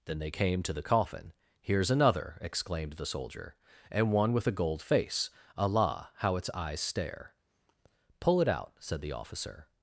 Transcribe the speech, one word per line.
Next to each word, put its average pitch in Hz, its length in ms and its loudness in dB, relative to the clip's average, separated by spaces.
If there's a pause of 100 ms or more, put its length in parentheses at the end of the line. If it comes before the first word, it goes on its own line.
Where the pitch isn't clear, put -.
"Then 80 140 -4
they 78 120 -4
came 92 320 0
to - 100 -4
the 76 100 -6
coffin. - 500 0 (280)
"'Here's 98 300 2
another,' 131 500 4
exclaimed 78 520 -4
the 73 140 -6
soldier, - 500 -8 (340)
'and 107 220 2
one 107 200 6
with 117 140 2
a 117 60 2
gold 80 280 0
face. - 480 0 (280)
Allah! 98 600 2
how 95 200 0
its - 180 -6
eyes 78 240 -4
stare.' - 560 -6 (880)
"'Pull 180 200 4
it 147 80 4
out,' 65 300 -2
said 76 220 -6
the 76 120 -6
officer. 57 540 -10 (160)